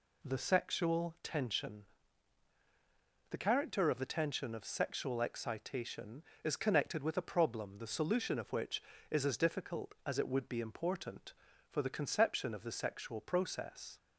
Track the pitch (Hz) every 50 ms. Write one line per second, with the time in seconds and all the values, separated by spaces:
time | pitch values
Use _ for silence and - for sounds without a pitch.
0 | _ _ _ _ - 131 131 131 - - 190 180 - - - - 175 165 165 170
1 | 170 165 160 _ - - - 151 131 113 - - - 131 104 104 98 - - _
2 | _ _ _ _ _ _ _ _ _ _ _ _ _ _ _ _ _ _ _ _
3 | _ _ _ _ _ _ - 127 - 196 240 277 - 233 - 208 180 151 143 -
4 | 131 - - 170 156 147 135 - - 117 113 110 - - - - 180 - - -
5 | - 139 123 117 117 117 - - - 131 113 107 _ - - 127 117 - - -
6 | - 104 113 143 - - - - - 160 - - - 220 185 151 - - - 151
7 | 131 156 - 190 - - - 180 165 135 113 110 104 95 98 101 113 - - -
8 | 151 160 220 247 - - 156 123 107 - - 113 113 - - - - - - -
9 | - - - 151 127 143 120 - 165 165 - 190 - - 175 139 - - - _
10 | _ 147 127 127 - - 127 135 127 - 123 117 113 110 107 - - 175 190 -
11 | - 117 98 - - - - _ - - - - _ _ - 151 127 127 - -
12 | 147 - - - 226 - - - - 123 110 101 117 120 - - - 120 - -
13 | - - 117 110 _ - - 180 190 - - - - - - - - - - -
14 | _ _ _